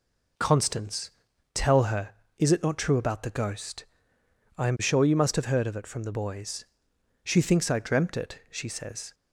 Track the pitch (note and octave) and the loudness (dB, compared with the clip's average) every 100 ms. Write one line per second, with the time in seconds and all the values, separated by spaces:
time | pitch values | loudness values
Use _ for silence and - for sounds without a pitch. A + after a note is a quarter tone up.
0 | _ _ _ _ - D3 - A#2 G#2 - | _ _ _ _ 2 2 2 -4 -6 -10
1 | - _ _ _ _ - C#3+ C3+ A2 G#2+ | -10 _ _ _ _ -2 4 4 4 -2
2 | G2 _ _ _ D3 F3 D3+ D#3+ - C3 | -4 _ _ _ 2 4 2 -2 0 2
3 | A#2 A2 A#2 - G#2+ G2+ - - - _ | 0 -4 -6 -4 -4 -4 -12 -14 -18 _
4 | _ _ _ _ _ - B2 B2 - C#3 | _ _ _ _ _ -4 -2 0 2 4
5 | D3 D#3 D3 - B2 C3+ A2+ G#2 - B2 | 6 4 2 0 0 0 0 -6 -8 -10
6 | A2 G#2+ G#2 G2 G#2 - - _ _ _ | -6 -6 -6 -8 -10 -12 -14 _ _ _
7 | _ _ - F#3 - F3 - A#2+ - B2 | _ _ 0 0 4 2 2 -2 2 2
8 | F3 - - - _ - A#2 - G#2+ - | 2 -2 -8 -12 _ -10 -10 -10 -10 -12
9 | - _ _ | -14 _ _